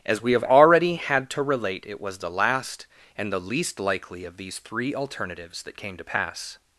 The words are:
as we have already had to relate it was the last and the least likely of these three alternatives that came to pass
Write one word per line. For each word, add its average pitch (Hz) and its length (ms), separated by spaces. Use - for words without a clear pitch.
as 107 160
we 120 100
have 120 120
already 165 520
had 135 360
to 147 120
relate 117 440
it 104 140
was 98 160
the 90 140
last 117 560
and 104 160
the 95 100
least 104 380
likely 95 460
of 87 120
these 95 220
three 120 360
alternatives 104 680
that - 140
came 95 220
to - 60
pass - 560